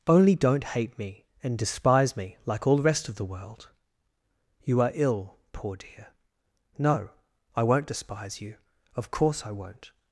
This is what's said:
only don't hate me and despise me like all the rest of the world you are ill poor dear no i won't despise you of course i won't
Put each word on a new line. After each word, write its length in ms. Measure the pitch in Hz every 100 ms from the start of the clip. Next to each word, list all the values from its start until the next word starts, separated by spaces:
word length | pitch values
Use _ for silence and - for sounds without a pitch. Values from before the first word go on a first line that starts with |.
| -
only 280 | 170 190
don't 280 | 180 131 139
hate 360 | 123 123 113 -
me 280 | 101 101 _ _
and 140 | 131 117
despise 580 | 110 - 131 131 135 -
me 220 | 95 - -
like 200 | 107 135
all 100 | 143
the 60 |
rest 260 | 151 147 -
of 80 | 104
the 80 |
world 460 | 95 92 104 110 - _ _ _ _ _ _ _ _ _
you 180 | - 123
are 100 | 123
ill 440 | 156 143 107 95 _ _
poor 240 | - 104 95
dear 320 | - - - _ _ _ _ _ _ -
no 320 | 147 143 95 _ _ _ _ -
i 80 |
won't 240 | 117 135 143
despise 520 | - - 101 101 -
you 160 | 107 110 _ _ _ -
of 140 | -
course 340 | - 156 147 107
i 60 |
won't 400 | 101 95 - - _ _